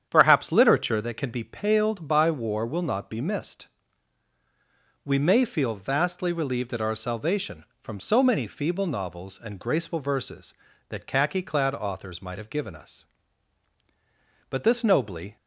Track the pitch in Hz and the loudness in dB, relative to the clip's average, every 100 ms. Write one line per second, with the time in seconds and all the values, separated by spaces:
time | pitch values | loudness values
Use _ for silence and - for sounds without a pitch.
0 | _ 165 151 147 - 170 247 143 - 110 | _ 6 8 6 4 4 6 6 4 0
1 | 113 117 123 117 110 - 208 214 214 214 | -2 -4 -4 -4 -8 -6 0 2 0 -4
2 | 147 151 160 151 113 107 117 160 170 101 | 0 2 4 2 -2 -2 -2 -2 -2 -2
3 | - 110 156 208 - - - _ _ _ | -4 -4 -2 -4 -6 -14 -20 _ _ _
4 | _ _ _ _ _ _ _ _ _ _ | _ _ _ _ _ _ _ _ _ _
5 | 139 139 147 226 254 - 123 104 95 139 | 0 2 4 4 2 0 0 -2 -4 0
6 | 175 - 175 170 143 127 120 113 110 110 | -2 -2 -4 -2 -2 -2 -2 -2 -2 -2
7 | 127 117 151 202 - 85 - _ - 101 | -4 -2 -2 -2 -4 -12 -18 _ -10 -10
8 | - 233 254 185 110 - 147 180 190 113 | 2 4 4 2 -2 -4 -4 -2 -2 -2
9 | 92 87 95 - 117 98 120 156 - 165 | -4 -6 -12 -12 -10 -8 -2 -2 -2 -4
10 | 139 139 - 82 - - _ _ _ 104 | -2 -2 -4 -10 -14 -16 _ _ _ -10
11 | - 135 147 190 185 147 135 117 104 92 | -2 0 0 -2 -2 0 0 0 -4 -4
12 | 95 87 92 90 107 147 117 80 - - | -8 -10 -8 -8 -6 -6 -6 -10 -12 -14
13 | - _ _ _ _ _ _ _ _ _ | -16 _ _ _ _ _ _ _ _ _
14 | _ _ _ _ _ 135 214 240 220 165 | _ _ _ _ _ 0 2 2 4 4
15 | 107 85 95 - | 4 -6 -8 -10